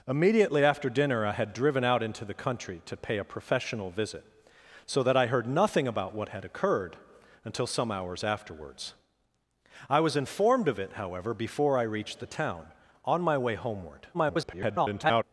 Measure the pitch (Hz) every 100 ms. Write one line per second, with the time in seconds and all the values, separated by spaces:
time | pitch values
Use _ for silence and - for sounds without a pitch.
0 | - 139 180 226 196 151 143 143 131 117
1 | 143 120 104 104 104 104 143 135 123 123
2 | 113 107 104 98 139 120 - 85 - -
3 | - 107 95 113 - 131 - 113 95 90
4 | 107 76 - _ _ - - - - 143
5 | 123 131 120 127 117 147 208 175 131 107
6 | 92 107 104 101 92 - 196 135 90 -
7 | - - - - 113 - 123 - 120 98
8 | 90 90 107 104 - 80 73 64 - -
9 | _ _ _ _ _ _ _ - - 143
10 | 160 139 131 - 208 262 170 98 95 -
11 | 95 90 98 107 110 - 147 131 113 107
12 | 104 - 123 - 147 85 78 - _ _
13 | - 165 170 147 123 107 123 101 85 69
14 | - 175 151 165 - 175 107 104 131 101
15 | 139 117 -